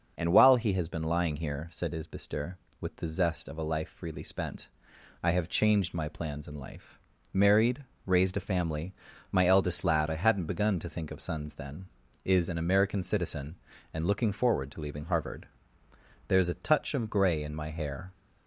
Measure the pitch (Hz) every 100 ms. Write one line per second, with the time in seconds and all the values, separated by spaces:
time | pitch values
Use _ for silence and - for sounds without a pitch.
0 | _ - 82 95 131 127 107 95 80 80
1 | 80 85 87 73 78 71 80 - 82 80
2 | 76 - - 76 76 90 _ _ 85 -
3 | 82 80 85 78 - 78 78 78 78 -
4 | 85 76 76 - 80 - - _ _ -
5 | - - 87 87 82 - 107 104 92 87
6 | 78 - 80 73 76 73 64 50 - -
7 | _ _ _ 95 101 107 117 123 - _
8 | - 92 92 92 - 92 82 76 87 -
9 | - - - 98 90 95 87 - 90 78
10 | 73 80 107 101 80 87 107 92 85 -
11 | 78 73 - 78 73 - 69 73 95 _
12 | _ _ - 92 87 82 85 95 98 101
13 | - 95 87 73 71 85 _ - _ 80
14 | 82 101 110 98 123 82 69 80 76 76
15 | 78 85 67 52 - _ _ _ _ -
16 | _ - - 95 87 87 - 156 - 135
17 | 110 101 95 80 76 76 78 78 76 67
18 | 92 - _ _